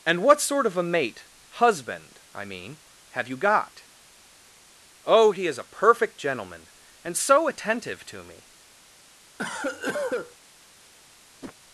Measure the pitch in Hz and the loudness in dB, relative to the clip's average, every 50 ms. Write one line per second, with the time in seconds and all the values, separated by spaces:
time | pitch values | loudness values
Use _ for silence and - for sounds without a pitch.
0 | _ 160 170 175 196 277 294 294 - - 285 277 262 220 170 180 175 170 175 170 | _ 0 0 4 6 4 6 4 4 -2 0 0 0 0 0 0 -2 0 0 0
1 | 139 110 - - - - - - - - - - 233 240 208 147 120 113 92 82 | 0 -2 -6 -12 -20 -20 -20 -20 -20 -20 0 4 4 4 4 2 -6 -10 -10 -10
2 | 80 76 - - - - - 101 101 101 95 90 90 107 151 - - - - - | -12 -20 -20 -20 -20 -18 -14 -12 -12 -10 -12 -12 -14 -16 -18 -18 -20 -20 -20 -20
3 | - - - 127 120 123 131 131 175 202 214 190 - - - - - - - - | -20 -10 -8 -8 -6 -6 -6 -2 0 2 2 2 0 -4 -12 -20 -20 -20 -20 -20
4 | - - - - - - - - - - - - - - - - - - - - | -20 -20 -20 -20 -20 -20 -20 -20 -20 -20 -20 -20 -20 -20 -20 -20 -20 -20 -20 -12
5 | _ 143 185 220 220 214 185 185 190 165 127 117 - - - - 190 220 233 - | _ 4 6 6 6 6 4 0 -4 -6 -6 -8 -12 -16 -6 2 4 4 4 4
6 | 226 - - - - 143 135 120 101 90 85 82 82 - - - - - - - | 2 -4 -4 -6 -6 -4 -4 -4 -8 -12 -14 -20 -20 -20 -20 -20 -20 -20 -20 -14
7 | - 165 175 - - - 277 302 330 294 - - - 202 226 240 - 123 95 - | -12 -8 -6 -4 2 4 4 4 4 0 -4 -4 -4 -4 -4 -4 -4 -10 -10 -10
8 | - - - 98 87 87 82 78 - - - - - _ - - - - - - | -12 -16 -16 -16 -16 -18 -20 -20 -20 -20 -20 -20 -20 _ -20 -20 -20 -20 -20 -20
9 | - - - - - - - - - 175 - - - - - - - - - 587 | -20 -20 -20 -20 -20 -20 -10 -10 -8 -8 -8 -8 -8 -8 -8 -6 -8 -6 -4 -4
10 | 571 480 262 214 - - - - - - - - - - - - - - - - | -2 -2 -4 -4 -6 -10 -18 -20 -20 -20 -20 -20 -20 -20 -20 -20 -20 -20 -20 -20
11 | - - - - - - - - - - - - - - | -20 -20 -20 -20 -20 -20 -20 -18 -18 -18 -18 -18 -20 -20